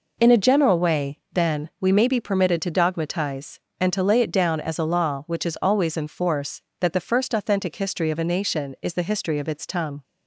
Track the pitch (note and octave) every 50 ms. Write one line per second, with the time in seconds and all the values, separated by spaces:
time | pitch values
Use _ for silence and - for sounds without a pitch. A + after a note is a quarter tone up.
0 | _ _ _ _ A#3 A#3+ A#3+ G#3+ - B3 C4+ C#4+ D4+ A#3 F#3 E3 F3 E3+ D#3+ D3
1 | C#3+ C#3 C#3+ _ _ _ _ F3+ E3+ E3 D3+ D3 D3 D#3 _ _ F#3+ F#3+ G3 G3+
2 | A3+ A#3+ C4 A#3+ - - G3+ F#3+ F#3 F#3 F3 D#3+ - F3 D#3 - F3 F#3 F3+ F3
3 | D#3 - - F3 D3+ C#3+ C3+ C3+ C#3+ - - _ _ _ _ _ F3+ F#3 - G3
4 | F#3 G3 G#3+ B3 A#3 F3 E3 F#3+ F3+ E3+ D#3+ D#3 - - D#3 - D#3+ D#3+ F3 F3
5 | E3+ D3+ C#3+ C#3 C3+ - E3+ D#3+ - E3+ D#3+ - - F#3 G#3+ G#3 F3 D#3+ - E3
6 | D3+ D3+ - - F3+ F3+ D#3 C#3+ D3 - - - _ _ _ _ - F3 - F3+
7 | - - - B3+ C4 - - G#3+ - - G3+ G3 - E3+ - - G3 F#3+ - -
8 | E3 D#3 D#3 D#3+ E3 E3+ F3 F#3 G3+ - - D#3 C#3+ C3+ C3 _ - F3+ - F3+
9 | E3+ F3 G#3+ - - - D3+ D3 C#3+ D#3 D3+ - - - - F3+ E3 D3 C#3+ D3
10 | _ _ _ _ _